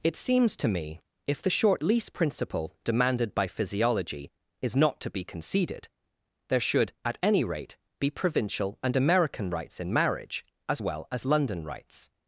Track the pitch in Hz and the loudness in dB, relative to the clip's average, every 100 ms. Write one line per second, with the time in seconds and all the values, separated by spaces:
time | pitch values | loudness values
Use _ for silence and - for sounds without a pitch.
0 | 165 - - 254 240 - 123 90 78 80 | 0 0 2 4 4 4 2 0 -4 -10
1 | _ _ - 143 - - 214 190 160 233 | _ _ -6 -2 -2 2 2 2 2 2
2 | - - 156 - - 87 80 _ - 117 | 0 0 0 0 -2 -4 -6 _ 0 2
3 | 127 123 113 - 98 - 98 101 120 110 | 2 2 0 0 -2 -2 -2 2 2 0
4 | 87 73 71 _ _ _ 127 127 151 - | -2 -8 -12 _ _ _ -2 2 2 0
5 | - 95 90 85 - 196 165 - - _ | -6 -6 -6 -4 0 2 0 -4 -12 _
6 | _ _ _ _ _ 127 - 135 113 _ | _ _ _ _ _ 0 2 2 0 _
7 | 120 - 196 202 104 78 71 - _ _ | -8 -2 2 2 0 -4 -8 -16 _ _
8 | 139 - 175 151 104 - 98 - 127 127 | -4 0 0 0 -2 -2 -4 -2 -2 2
9 | 139 185 160 - 95 85 76 - 87 123 | 4 4 2 -2 -2 -2 -4 -4 0 0
10 | 160 76 - - _ _ - 143 98 78 | 0 -2 -6 -10 _ _ -4 -2 -2 -4
11 | - 123 131 151 135 87 78 60 _ - | -6 -4 0 0 0 -2 -6 -10 _ -8
12 | - _ | -8 _